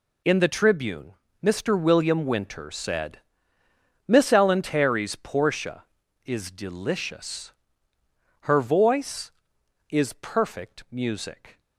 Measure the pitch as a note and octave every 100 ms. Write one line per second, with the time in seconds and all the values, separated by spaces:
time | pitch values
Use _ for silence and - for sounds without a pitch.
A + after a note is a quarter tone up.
0 | _ _ - F#3 F3 - G#3+ F3+ A#2+ D#2+
1 | C#2+ - _ _ F#3 - - G3 D#3+ E3+
2 | D#3+ D#3+ C#3 A2+ F#2+ - D2+ - - E2
3 | D#2 - _ _ _ _ _ _ _ _
4 | - B3 - G#3+ G3 F#3 - D3+ C#3 A2+
5 | G#2 - - C#3 D3+ - - E2 _ _
6 | _ _ - A#2+ F2+ F#2 G2 F2 G2+ F3+
7 | - - - - - _ _ _ _ _
8 | _ _ _ _ - D3 B2 E3 A3 C#4
9 | C4+ - - _ _ _ _ _ _ D3
10 | C3 - - A3+ A3 - F2+ - - B2
11 | A#2+ G#2 - - - _ _